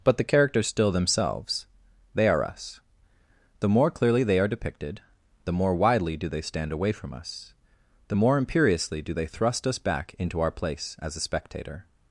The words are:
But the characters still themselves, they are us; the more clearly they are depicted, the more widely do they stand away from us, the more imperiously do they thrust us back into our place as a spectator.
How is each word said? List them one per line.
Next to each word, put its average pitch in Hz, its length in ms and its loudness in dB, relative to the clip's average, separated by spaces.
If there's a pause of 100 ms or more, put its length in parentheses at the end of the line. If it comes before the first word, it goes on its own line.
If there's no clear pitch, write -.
But 127 140 4
the - 60 -2
characters 139 440 2
still 107 260 2
themselves, 90 720 -2 (480)
they 107 140 4
are 78 160 4
us; - 360 -10 (800)
the 104 80 2
more 123 220 4
clearly 120 340 2
they 95 160 4
are 101 80 2
depicted, 85 540 -8 (420)
the 87 80 -2
more 92 220 2
widely 90 420 2
do 80 120 -6
they 76 140 -4
stand 78 300 -6
away 92 200 -2
from 76 200 -10
us, - 420 -14 (540)
the 104 80 -2
more 117 220 4
imperiously 110 640 2
do 85 100 -6
they 80 140 -2
thrust 120 420 -2
us 127 120 -2
back 78 400 -4
into 85 220 -2
our 80 100 2
place - 500 -6
as 78 160 -8
a 78 40 -10
spectator. - 680 -8 (240)